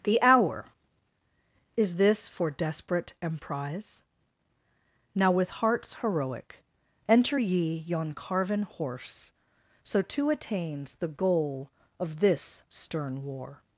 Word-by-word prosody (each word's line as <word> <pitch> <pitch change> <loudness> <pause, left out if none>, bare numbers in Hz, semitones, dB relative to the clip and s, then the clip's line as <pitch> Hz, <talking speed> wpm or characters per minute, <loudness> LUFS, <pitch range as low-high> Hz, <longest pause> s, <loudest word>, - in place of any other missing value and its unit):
The 215 +2 +4
hour 255 0 +7 1.1
Is 205 -6 +2
this 205 +3 +4
for 170 -3 -2
desperate 160 +4 -3
emprise: 160 +2 -6 1.1
now, 195 -1 +5
with 185 0 +2
hearts 225 +1 0
Heroic, 145 - -3 0.4
enter 245 +6 +6
ye 175 -8 0
yon 160 -2 -3
carven 190 +5 -1
horse, 145 -10 -8 0.5
So 200 - +1
to 285 +10 -1
attains 165 - -3
the 170 - -4
goal 150 -5 0 0.3
of 160 -3 -6
this 195 -4 +2
stern 140 -4 -6
war. 135 -1 -11
175 Hz, 110 wpm, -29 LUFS, 150-205 Hz, 1.1 s, hour